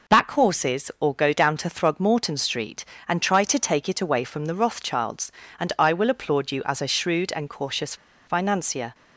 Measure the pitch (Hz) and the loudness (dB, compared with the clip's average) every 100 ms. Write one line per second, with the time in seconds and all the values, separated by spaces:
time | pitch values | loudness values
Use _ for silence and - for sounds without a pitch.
0 | _ 214 - - 233 170 135 131 - - | _ 4 4 2 4 4 -2 -2 -6 -2
1 | 151 135 147 151 151 156 170 - 165 147 | -2 2 2 4 2 2 -6 0 0 2
2 | 196 233 - 143 - 123 107 - - - | 2 2 0 -4 -4 -4 -6 -10 -18 -12
3 | - 175 - 190 208 285 - 151 - 185 | -4 -2 4 2 4 0 2 0 0 -4
4 | 175 127 127 151 151 175 226 - - 127 | 0 0 0 -6 -4 0 -2 -2 -4 -4
5 | 113 113 - - - - 175 - 156 170 | -4 -6 -10 -10 -20 -8 -6 2 2 4
6 | 220 254 - 143 135 135 - 143 139 - | 0 -2 0 0 0 -4 -4 -4 -2 -2
7 | 175 170 185 - 147 - 139 - 151 - | 0 -2 -2 -6 -8 -8 -6 -6 -6 -10
8 | _ _ _ 175 196 196 - 139 120 - | _ _ _ -2 0 0 -2 -6 -8 -12
9 | _ | _